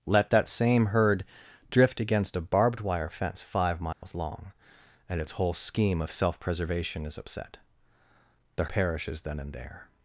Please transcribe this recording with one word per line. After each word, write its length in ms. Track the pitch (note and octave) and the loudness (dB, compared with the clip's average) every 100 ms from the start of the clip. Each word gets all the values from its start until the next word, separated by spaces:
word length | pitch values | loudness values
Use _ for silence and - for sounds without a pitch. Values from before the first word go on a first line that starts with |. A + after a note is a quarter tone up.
Let 260 | - G#2 G2+ | 4 2 6
that 180 | A2 - | 4 4
same 380 | - A#2+ A#2+ G#2+ | 2 4 4 4
herd 360 | A2 G#2+ G2 - - - - _ | 4 4 2 -2 -16 -20 -20 _
drift 300 | B2+ B2+ - | 4 4 2
against 360 | A2 G#2+ G2 | 0 0 0
a 60 | F2+ | -4
barbed 400 | E2+ F#2+ A#2+ A2+ | 0 4 4 0
wire 280 | G#2 F2 D#2 | -4 -2 -4
fence 320 | - F#2 - | -4 -6 -6
five 380 | - G2+ F2+ E2 | -4 0 0 0
miles 360 | E2 E2 - | -6 -8 -10
long, 360 | F2 D#2 - F#2 _ _ - - _ - | -6 -6 -8 -16 _ _ -20 -20 _ -6
and 140 | F2 | -4
its 120 | D#2 | -4
whole 200 | - F2+ | -2 0
scheme 480 | E2+ - - G#2 E2+ | 2 0 2 0 0
of 100 | D#2+ | 0
self 280 | - F2+ - | 2 0 0
preservation 680 | - E2+ E2+ F2 E2 F2 | -4 -2 -2 -4 -4 -6
is 120 | D2+ - | -8 -8
upset. 400 | - - - - _ _ _ _ _ _ _ _ _ | -6 -6 -6 -18 _ _ _ _ _ _ _ _ _
The 100 | - E2+ | -6 -2
perishes 560 | - F2+ D#2+ - D#2 | 0 0 -2 -6 -8
then 160 | D2+ D2 | -6 -8
and 140 | C#2+ | -8
there. 380 | B1 B1+ - - _ | -10 -12 -16 -20 _